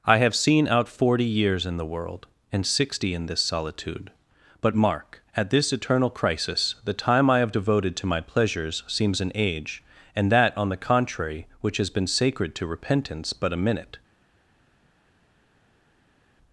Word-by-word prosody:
I 110 - +7
have 120 -3 +4
seen 150 0 +5
out 120 -1 +3
forty 120 0 +2
years 100 -5 +1
in 85 -1 -5
the 80 - -5
world, 85 +1 -9 0.3
and 100 -3 -2
sixty 110 -5 +1
in 85 -1 -6
this 80 -2 -4
solitude. 80 -2 -3 0.5
But 110 - +1
mark! 110 -2 0 0.2
At 105 -3 -1
this 140 +1 +4
eternal 130 -1 +1
crisis, 125 - 0
the - - -4
time 130 +3 +4
I 130 - +6
have 120 -3 +1
devoted 105 -4 0
to 95 - -4
my 85 -2 0
pleasures 85 -6 -2
seems 100 -4 0
an 95 -2 -4
age, 90 -8 -3 0.3
and 100 -1 +1
that 120 -3 +5
on 105 -1 -1
the 95 - -3
contrary 90 -9 -1
which 105 0 -3
has 105 -3 0
been 95 0 -2
sacred 105 -3 0
to 90 - -5
repentance, 85 - -3
but 90 - -3
a 85 - -4
minute 100 +1 -2
105 Hz, 165 wpm, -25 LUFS, 90-120 Hz, 0.5 s, I